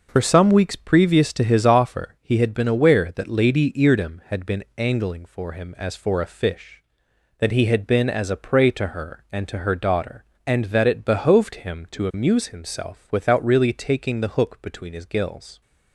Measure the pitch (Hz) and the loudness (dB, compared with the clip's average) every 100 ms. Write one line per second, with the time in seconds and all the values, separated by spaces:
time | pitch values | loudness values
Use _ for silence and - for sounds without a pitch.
0 | _ 135 - 165 202 202 190 - - 160 | _ -2 4 4 6 4 2 -4 2 4
1 | 185 165 151 - 113 113 117 120 123 - | 6 4 2 -2 2 4 6 4 2 -6
2 | - _ _ 120 117 110 117 113 160 127 | -12 _ _ 0 0 -2 -2 2 4 4
3 | 85 - 104 110 117 139 147 135 143 117 | 0 -8 -6 0 2 2 -2 2 2 2
4 | 82 85 _ 101 92 101 - - 120 123 | -4 -12 _ -8 -6 -6 -8 -6 -4 -2
5 | 98 85 85 - 87 85 90 87 95 - | -4 -8 -14 -12 -10 -10 -14 -10 -10 -6
6 | 107 92 85 - 107 - - - _ _ | -2 -2 -4 -2 -4 -4 -20 -20 _ _
7 | _ _ _ _ 113 120 113 113 101 123 | _ _ _ _ -2 0 2 0 0 0
8 | 123 110 98 95 - 131 131 - 95 87 | 0 -4 -6 -8 0 2 2 0 -8 -8
9 | 82 98 _ 101 98 98 98 92 98 90 | -14 -16 _ -10 -8 -6 -4 -2 0 -2
10 | - - _ _ - 123 107 110 113 110 | -4 -16 _ _ -4 -2 0 2 2 0
11 | 107 104 143 202 214 - 92 82 82 - | -2 0 4 4 2 -10 -12 -12 -14 -6
12 | 95 98 131 240 - 87 82 - - - | -6 -2 0 0 -2 -14 -12 -12 -12 -14
13 | _ 101 - 120 117 131 127 - - 135 | _ -4 0 0 2 2 2 -2 -4 -4
14 | - 117 110 - 117 - - - 87 85 | -4 -4 -4 -2 -4 -4 -16 -14 -14 -12
15 | 85 107 87 87 - - _ _ _ | -6 -4 -4 -8 -20 -20 _ _ _